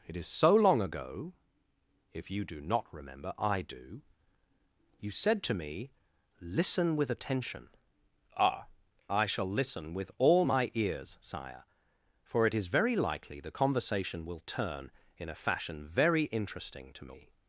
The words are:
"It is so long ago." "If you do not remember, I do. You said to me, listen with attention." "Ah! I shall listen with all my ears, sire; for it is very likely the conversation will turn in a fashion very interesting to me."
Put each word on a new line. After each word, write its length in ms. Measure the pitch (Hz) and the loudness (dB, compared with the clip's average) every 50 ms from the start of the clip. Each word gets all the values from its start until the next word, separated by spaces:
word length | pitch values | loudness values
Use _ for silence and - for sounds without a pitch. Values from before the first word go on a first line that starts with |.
| _ | _
"It 100 | - 82 | -8 -8
is 100 | 87 85 | -6 -6
so 280 | - - - 151 165 202 | -4 0 6 6 8 8
long 260 | 226 214 196 160 117 | 8 8 6 6 4
ago." 520 | 98 82 76 76 65 65 67 87 143 185 185 _ _ _ _ _ _ _ _ _ _ _ _ _ _ _ | 2 0 -4 -6 -6 -6 -8 -8 -10 -10 -12 _ _ _ _ _ _ _ _ _ _ _ _ _ _ _
"If 200 | _ 85 82 - | _ -12 -8 -4
you 120 | 95 104 98 | -4 -4 -4
do 160 | - 85 76 | -4 -8 -10
not 320 | 71 82 107 117 - - | -2 0 0 0 0 -4
remember, 420 | - 78 69 69 65 69 71 92 - | -14 -12 -12 -12 -12 -8 -8 -8 -4
I 240 | - 107 104 101 95 | -2 0 0 0 0
do. 400 | 85 - - 64 64 65 90 147 _ _ _ _ _ _ _ _ _ _ _ _ _ _ _ _ _ _ _ _ | -2 -6 -10 -12 -12 -14 -14 -14 _ _ _ _ _ _ _ _ _ _ _ _ _ _ _ _ _ _ _ _
You 120 | 107 104 | -8 -4
said 320 | 101 - - 202 233 202 - | -4 0 2 2 2 2 2
to 100 | - 117 | 0 0
me, 380 | 87 78 73 76 90 123 139 _ _ _ _ _ _ _ _ _ _ | -2 -2 -4 -6 -8 -8 -10 _ _ _ _ _ _ _ _ _ _
listen 560 | 87 85 90 135 185 - - - 175 170 160 | -10 -2 0 0 2 2 2 2 2 2 2
with 160 | 151 143 123 | 2 0 0
attention." 580 | 120 - - - 135 131 123 - - - 60 - - _ _ _ _ _ _ _ _ _ _ _ - | -2 -6 -2 -2 -2 -2 -2 -4 -8 -10 -14 -16 -20 _ _ _ _ _ _ _ _ _ _ _ 2
"Ah! 300 | - 107 92 - - - - - _ _ _ _ _ _ - | 4 4 4 4 0 -12 -18 -20 _ _ _ _ _ _ -2
I 160 | 101 104 107 | 2 2 2
shall 240 | 101 - - 98 92 | 2 0 0 0 0
listen 440 | 98 117 135 - - 92 78 80 85 | 0 0 0 -2 -4 -6 -6 -6 -4
with 160 | 95 95 - - | -4 -6 -6 0
all 280 | _ 127 147 175 180 143 | _ 6 8 8 8 6
my 260 | 135 113 131 127 - - | 4 4 2 0 0 0
ears, 440 | 117 107 95 80 69 71 - - _ | 0 0 0 0 -2 -6 -10 -14 _
sire; 440 | - - - 78 67 65 64 65 - _ _ _ _ _ _ _ _ _ _ _ _ | -12 -10 -10 -8 -10 -10 -14 -16 -20 _ _ _ _ _ _ _ _ _ _ _ _
for 220 | _ - 120 113 | _ 2 4 4
it 80 | 110 107 | 4 4
is 140 | 113 95 87 | 2 -2 2
very 280 | 92 151 208 247 240 | 0 2 2 2 2
likely 440 | 202 123 82 76 73 - - 78 71 | 0 0 0 -2 -4 -8 -12 -14 -12
the 120 | - 78 | -12 -12
conversation 720 | - - 135 139 139 127 - - 110 101 95 - - 85 80 | -2 0 0 2 2 0 0 0 -2 -2 -2 -4 -6 -8 -6
will 160 | 82 87 80 | -8 -8 -8
turn 520 | _ - - - 117 90 76 69 69 65 _ - _ _ _ _ | _ -8 -4 -4 -2 -2 -4 -6 -10 -12 _ -20 _ _ _ _
in 100 | 85 80 | -10 -8
a 60 | 78 | -8
fashion 520 | - - 113 92 - - - 82 76 76 | -4 -2 -2 -2 -2 -4 -8 -8 -10 -10
very 380 | 76 82 110 143 170 165 160 156 | -2 2 2 4 4 4 2 0
interesting 680 | - - 113 104 - - 90 - - - 69 65 65 65 | 0 -2 -2 -2 -4 -6 -10 -12 -12 -12 -14 -16 -16 -16
to 100 | - 69 | -16 -16
me." 260 | 64 65 67 73 - _ _ _ | -16 -16 -18 -20 -20 _ _ _